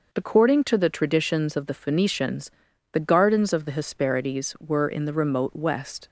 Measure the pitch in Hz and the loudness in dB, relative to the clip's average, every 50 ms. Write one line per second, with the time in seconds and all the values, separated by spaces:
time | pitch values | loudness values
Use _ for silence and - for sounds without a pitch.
0 | _ _ _ - - - - 220 226 240 277 294 269 - 240 202 180 160 - - | _ _ _ -8 -8 2 4 6 6 6 4 2 2 0 0 2 0 0 0 -2
1 | 160 143 160 160 156 - 165 156 156 151 - 147 143 - 139 - - - 147 180 | -2 0 2 0 0 0 -2 -2 -2 -2 -4 -6 -6 -6 -10 -6 -4 -2 0 2
2 | 196 202 - - 135 127 131 139 - - _ _ _ _ _ _ _ _ - 165 | 2 0 0 -2 -4 -4 -4 -8 -10 -14 _ _ _ _ _ _ _ _ -4 -4
3 | 156 - 170 170 196 208 220 214 208 196 175 160 151 151 139 151 - - - - | 2 4 6 6 6 6 4 2 2 0 0 -2 -4 -4 -6 -6 -6 -6 -4 -2
4 | 143 131 131 131 131 135 135 135 135 - - - 160 151 156 147 147 - - 151 | -2 0 0 -2 -2 -4 -6 -6 -8 -8 -12 -14 -6 -2 0 0 0 -2 -2 -4
5 | 147 147 147 160 151 147 135 127 131 - _ 151 151 160 143 135 135 - - - | -4 -2 -2 -2 0 0 0 0 -2 -4 _ -4 -4 -4 -4 -4 -8 -12 -16 -18
6 | - _ | -18 _